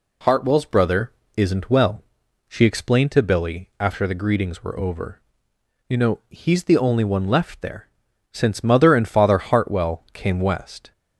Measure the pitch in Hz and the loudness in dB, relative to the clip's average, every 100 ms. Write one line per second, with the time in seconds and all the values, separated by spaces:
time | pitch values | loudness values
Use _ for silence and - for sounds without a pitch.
0 | _ _ - 131 131 151 - 104 90 92 | _ _ 0 0 0 -2 0 0 2 0
1 | 120 _ _ - 95 95 85 131 113 110 | -4 _ _ -2 -2 -2 0 0 0 -2
2 | _ _ _ _ _ - 113 - - 120 | _ _ _ _ _ 2 2 2 -2 0
3 | 139 143 98 90 85 82 92 _ 101 - | 2 0 2 -2 -2 -10 -14 _ -4 -2
4 | 95 90 104 104 92 92 - - 95 87 | -4 -2 -2 -2 -2 -6 -10 -6 -6 -6
5 | - - _ _ _ _ _ _ _ 123 | -10 -12 _ _ _ _ _ _ _ -2
6 | 120 - _ - - 175 - 151 127 117 | 0 -2 _ -6 -2 -2 2 2 4 0
7 | 107 98 95 139 175 - - - _ _ | 0 -2 0 0 -2 -10 -12 -12 _ _
8 | _ _ _ - 117 - 113 123 165 135 | _ _ _ -2 -2 0 2 4 6 4
9 | 110 107 104 95 - 120 - 101 82 82 | 2 2 4 2 2 0 0 -2 -2 -6
10 | _ - 101 90 95 90 - - - _ | _ -8 -4 -2 -2 -2 -8 -20 -20 _
11 | _ | _